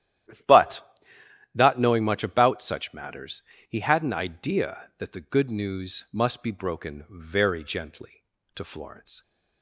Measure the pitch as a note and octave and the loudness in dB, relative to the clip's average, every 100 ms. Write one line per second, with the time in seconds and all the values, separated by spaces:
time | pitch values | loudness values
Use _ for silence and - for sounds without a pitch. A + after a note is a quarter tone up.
0 | _ _ _ - - C3 - - - _ | _ _ _ -12 8 8 8 -6 -16 _
1 | _ - - _ _ A2+ C3+ - A#2+ A#2 | _ -20 -20 _ _ 4 4 6 4 4
2 | G#2+ G#2 G#2 - B2 - - C#2 - D2+ | 2 0 0 4 4 4 -2 -2 -8 -12
3 | C#2+ C2+ C#2 - _ - _ A2+ B2 D#3+ | -14 -14 -14 -14 _ -20 _ -6 0 0
4 | D#3 F2 F#2 D#2+ - F#3+ D2+ - - _ | 0 -2 -4 -6 -4 -2 -2 -6 -18 _
5 | G2 F#2+ D2+ C#3 C3+ G#2 G2+ F#2+ F#2 - | -12 -12 -2 0 0 -4 -4 -6 -8 -10
6 | - G#2+ A#2+ - A#2+ G2 F#2 E2 D#2+ D2 | -8 -2 -2 0 -6 -4 -6 -6 -8 -12
7 | D2+ F2+ D#2+ F#2+ G#2 E2+ D2+ F2+ D#2 - | -16 -18 -4 2 2 0 -6 -8 -8 -16
8 | - _ _ _ _ - - D#2 D2 - | -20 _ _ _ _ -14 -12 -12 -14 -16
9 | - - _ _ _ _ | -18 -18 _ _ _ _